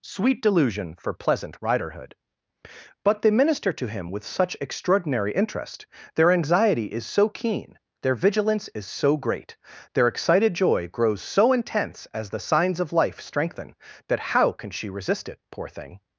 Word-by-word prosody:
Sweet 255 Hz, +6 st, 0 dB
delusion 120 Hz, -, +1 dB
for -, -, -5 dB
Pleasant -, -, -2 dB
Riderhood. -, -, -3 dB, 0.9 s
But 210 Hz, +1 st, +3 dB
they 220 Hz, -, +6 dB
minister 260 Hz, -2 st, +3 dB
to 135 Hz, -, -6 dB
him 100 Hz, -6 st, -7 dB
with 105 Hz, +2 st, -7 dB
such 180 Hz, -, -1 dB
extraordinary 145 Hz, -, 0 dB
interest, 210 Hz, +2 st, -3 dB, 0.3 s
their 165 Hz, +2 st, +6 dB
anxiety 175 Hz, -, +3 dB
is 110 Hz, +1 st, -6 dB
so 205 Hz, -, +3 dB
keen, 220 Hz, -1 st, -5 dB, 0.2 s
their 130 Hz, -1 st, +1 dB
vigilance 210 Hz, -, +1 dB
is 105 Hz, -3 st, -9 dB
so 145 Hz, +8 st, +1 dB
great, 140 Hz, -, -5 dB, 0.4 s
their 120 Hz, -, +5 dB
excited 185 Hz, -, +3 dB
joy 170 Hz, -, +2 dB
grows 110 Hz, +1 st, 0 dB
so 225 Hz, +6 st, +4 dB
intense 230 Hz, -4 st, -2 dB
as 110 Hz, -2 st, -6 dB
the -, -, -5 dB
signs 175 Hz, +3 st, +1 dB
of 170 Hz, -2 st, -3 dB
life 165 Hz, -, +2 dB
strengthen, 155 Hz, +3 st, -5 dB, 0.3 s
that -, -, 0 dB
how -, -, +3 dB
can 105 Hz, -, -11 dB
she 105 Hz, +3 st, -6 dB
resist 95 Hz, -1 st, -4 dB
it, -, -, -10 dB
poor -, -, -9 dB
thing! 95 Hz, -, -14 dB
170 Hz, 165 wpm, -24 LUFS, -, 0.9 s, they